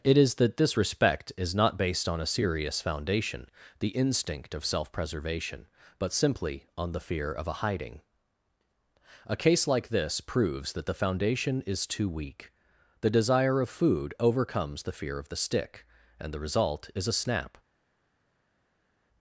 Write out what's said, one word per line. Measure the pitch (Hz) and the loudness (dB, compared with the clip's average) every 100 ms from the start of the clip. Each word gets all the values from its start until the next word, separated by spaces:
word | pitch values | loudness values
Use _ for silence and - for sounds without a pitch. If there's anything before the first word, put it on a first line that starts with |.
It | 135 139 | 6 8
is | 135 | 6
that | - 120 - | 6 2 4
this | 156 - | 2 4
respect | 98 - 104 73 - - | 0 4 4 4 -8 -4
is | 90 | -2
not | 98 107 95 | 4 2 4
based | 92 87 - | 0 0 -2
on | 82 | -2
a | 78 | -2
serious | - 101 80 73 - | 0 0 0 -2 -2
foundation | - 76 76 107 - 58 60 - - _ | -4 -4 -2 -2 -2 -10 -14 -20 -20 _
the | 104 | -4
instinct | 120 135 127 - 73 - | 0 0 0 -2 -6 -8
of | 76 | -6
self | - 85 76 | -2 -2 -4
preservation | - 80 80 80 82 - - - _ - _ | -4 -4 -4 -4 -4 -6 -12 -18 _ -20 _
but | 92 | -2
simply | - 147 127 80 69 _ - | 2 2 2 -4 -6 _ -6
on | 87 | -4
the | 80 | -4
fear | - 82 73 | -4 -4 -2
of | 76 82 | -4 -6
a | 78 | -2
hiding. | 107 92 58 - _ _ _ _ _ _ _ _ _ _ _ - - | -2 -2 -6 -12 _ _ _ _ _ _ _ _ _ _ _ -20 -6
A | |
case | 107 160 170 - | 2 4 4 4
like | 127 - | 0 2
this | 107 76 - | 0 0 -4
proves | - 131 95 69 78 | -2 0 2 0 -6
that | 87 | -6
the | 76 | -6
foundation | 87 98 92 104 123 - 131 | -2 0 2 0 0 -2 -2
is | 98 95 | -2 -4
too | - - 101 | -4 -2 -2
weak; | 80 71 - - _ _ _ _ _ | -2 -8 -12 -20 _ _ _ _ _
the | 110 | 2
desire | 113 110 127 131 135 | 2 4 2 2 0
of | 123 | -2
food | - 165 82 73 - | 2 2 2 -2 2
overcomes | 120 123 123 110 76 73 | 2 2 0 -2 -4 -6
the | - | -8
fear | - 76 71 | -8 -6 -8
of | 73 | -6
the | - | -4
stick, | - - - - - _ _ _ | -2 -2 -4 -16 -20 _ _ _
and | 78 | -8
the | 73 | -6
result | 78 110 90 73 - | -2 2 2 -2 -8
is | - 95 | -4 -2
a | |
snap. | - - 98 - - _ _ _ _ _ _ _ _ _ _ _ _ _ _ _ _ | -2 0 -2 -4 -16 _ _ _ _ _ _ _ _ _ _ _ _ _ _ _ _